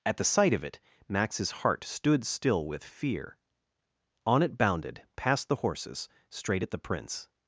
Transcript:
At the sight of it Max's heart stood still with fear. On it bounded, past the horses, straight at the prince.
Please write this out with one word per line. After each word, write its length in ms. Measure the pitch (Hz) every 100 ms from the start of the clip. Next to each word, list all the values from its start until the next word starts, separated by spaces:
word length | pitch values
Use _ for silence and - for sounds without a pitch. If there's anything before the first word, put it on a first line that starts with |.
At 120 | 107 107
the 60 |
sight 300 | - - 196
of 100 | 98
it 160 | 71 - _ _ -
Max's 440 | 98 107 - 95
heart 340 | - - 85
stood 420 | - - 147 151
still 420 | 110 - 135 92 78
with 180 | 73
fear. 520 | - - 143 87 - - _ _ _ _ _ _ _ _ -
On 160 | 127
it 160 | 165 120
bounded, 440 | 107 85 64 - _ -
past 320 | 127 139 -
the 80 | 139
horses, 520 | 104 - - 65 - _ _
straight 340 | - - 95
at 80 | 110
the 80 | 87
prince. 500 | - 87 55 - - _